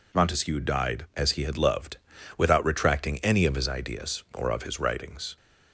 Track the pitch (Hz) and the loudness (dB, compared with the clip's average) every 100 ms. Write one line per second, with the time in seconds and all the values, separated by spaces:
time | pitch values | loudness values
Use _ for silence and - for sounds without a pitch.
0 | _ 92 85 80 - 73 65 69 64 58 | _ 2 2 0 -2 -2 0 0 -2 -4
1 | 76 - 69 - 76 78 73 - - - | -8 -2 -2 0 -4 2 2 0 -8 -18
2 | _ - - - 82 78 78 78 80 71 | _ -20 -16 2 6 6 4 2 2 2
3 | 80 73 104 107 80 67 65 65 64 57 | -2 -2 2 4 4 2 -2 -6 -8 -8
4 | - - _ - 60 57 - - 62 60 | -8 -10 _ -4 -2 -2 -6 -4 -2 -4
5 | - - - - _ _ _ | -10 -12 -12 -14 _ _ _